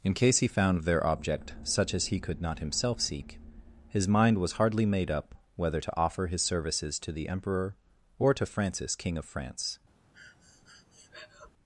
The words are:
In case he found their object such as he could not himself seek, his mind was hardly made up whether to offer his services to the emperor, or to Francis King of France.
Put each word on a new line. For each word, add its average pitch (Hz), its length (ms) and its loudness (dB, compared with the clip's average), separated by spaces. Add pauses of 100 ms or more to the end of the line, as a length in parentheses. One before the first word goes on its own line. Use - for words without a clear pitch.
In 98 120 2
case 123 240 4
he 127 80 2
found 92 380 2
their 85 200 4
object 76 480 0 (100)
such - 300 0
as 90 140 -2
he 95 120 -2
could 85 220 -4
not 82 180 -4
himself 113 400 -2
seek, - 400 -6 (480)
his 98 200 0
mind 107 320 6
was 87 140 0
hardly 110 320 2
made 95 260 2
up 73 240 -4 (200)
whether 80 240 0
to - 220 -4
offer 85 280 0
his 87 140 -2
services 80 580 -2
to - 120 -8
the 78 160 -4
emperor, 92 480 -2 (420)
or 135 160 4
to 104 120 0
Francis - 500 -2
King 85 220 -4
of 73 80 -6
France. - 540 -8 (1900)